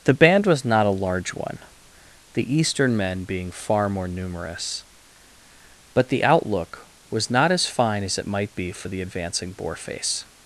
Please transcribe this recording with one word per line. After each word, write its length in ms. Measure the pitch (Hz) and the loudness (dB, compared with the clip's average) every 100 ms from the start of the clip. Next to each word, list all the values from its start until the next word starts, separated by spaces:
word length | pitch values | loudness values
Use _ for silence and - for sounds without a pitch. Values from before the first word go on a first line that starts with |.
The 80 | - | 4
band 320 | 135 165 196 202 | 6 8 8 4
was 180 | 147 | 2
not 220 | 120 110 104 | 4 4 4
a 40 | |
large 380 | 95 95 92 95 | 2 0 -2 -4
one, 300 | - - - - - - - - - - | -8 -10 -10 -16 -20 -20 -20 -20 -20 -6
the 200 | - 113 | -4 0
Eastern 440 | 151 156 - 135 110 | 2 2 2 2 2
men 260 | 95 92 | 0 -4
being 280 | 92 95 90 | -6 -6 -6
far 360 | - - 107 101 | -10 0 0 2
more 200 | 98 90 | -2 -4
numerous, 760 | 90 92 87 85 87 - - - - - - - - - - - - - | -6 -6 -6 -8 -8 -10 -10 -14 -20 -20 -20 -20 -20 -20 -20 -20 -20 -2
but 160 | 127 123 | 0 0
the 140 | 131 | 0
outlook 640 | 131 - - 98 82 - - - - | 4 2 2 -4 -4 -12 -20 -20 -8
was 180 | 110 - | -6 0
not 220 | 120 160 | 2 2
as 160 | 180 - | 2 0
fine 360 | - 113 104 | 0 0 0
as 140 | 98 - | -4 -4
it 80 | |
might 300 | - 101 104 | -4 -4 -4
be 160 | - 90 | -4 -6
for 180 | - | -8
the 160 | 92 92 | -8 -8
advancing 540 | 92 92 85 - 90 90 | -6 -6 -6 -6 -8 -8
Boarface. 680 | 82 82 - - - - - - | -8 -8 -10 -8 -6 -6 -10 -20